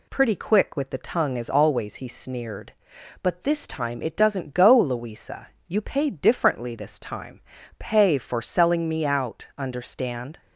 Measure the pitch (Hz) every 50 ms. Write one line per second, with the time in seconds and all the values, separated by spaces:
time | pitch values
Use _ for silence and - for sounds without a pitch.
0 | _ _ - - 269 240 196 - - - 220 202 - _ - 147 135 _ - 123
1 | - - - 175 156 139 127 120 117 - - 143 151 156 135 123 107 104 - -
2 | 135 120 - - - 131 131 123 117 117 104 101 107 - _ _ _ _ - -
3 | - - - - - 185 175 _ - 277 302 294 - - - - 123 117 120 120
4 | - 160 - - 214 214 208 196 - 151 - - 180 214 262 247 180 135 127 120
5 | 120 117 107 - - - 110 110 - - _ _ _ _ 165 208 - - - 269
6 | 311 294 190 143 - 202 247 - - 185 - - 120 123 117 - 104 - - -
7 | - - - 101 87 95 - - _ - - - - - - _ - - 220 214
8 | 208 190 151 131 - - 127 117 - - - 185 170 170 170 170 170 160 160 160
9 | 156 143 143 139 131 120 - - - - _ - 139 131 120 123 123 - - -
10 | 131 123 120 120 123 135 160 - _ _ _